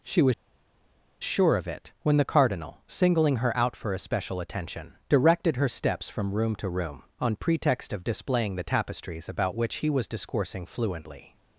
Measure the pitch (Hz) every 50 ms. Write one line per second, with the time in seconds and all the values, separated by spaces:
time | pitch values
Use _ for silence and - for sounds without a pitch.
0 | _ - - 185 143 131 120 _ _ _ _ _ _ _ _ _ _ _ _ _
1 | _ _ _ _ - - - - 190 165 120 92 82 90 82 - _ - _ _
2 | _ 151 147 147 135 - - 156 135 117 101 85 80 78 - - _ - - -
3 | 180 180 175 160 160 147 139 113 120 123 - 120 120 127 - - - 107 95 92
4 | - - 107 101 - - 95 90 90 - - 98 85 80 - - 78 - - _
5 | _ _ 147 131 127 160 175 - - 175 135 123 143 127 - - - 120 92 -
6 | - - - - 101 98 98 107 113 113 107 - - 95 87 90 87 76 71 65
7 | _ _ _ _ 139 120 107 - - - 165 151 - - 127 - - - - 95
8 | 87 123 110 - - - 131 120 113 101 95 90 87 - 131 117 104 - 95 -
9 | - - 82 82 - - 90 - 98 92 - 113 117 110 - - - 156 143 135
10 | 113 - - 110 - - - 113 95 - - 98 87 - - - 120 104 87 80
11 | 78 76 71 69 - - _ _ _ _ _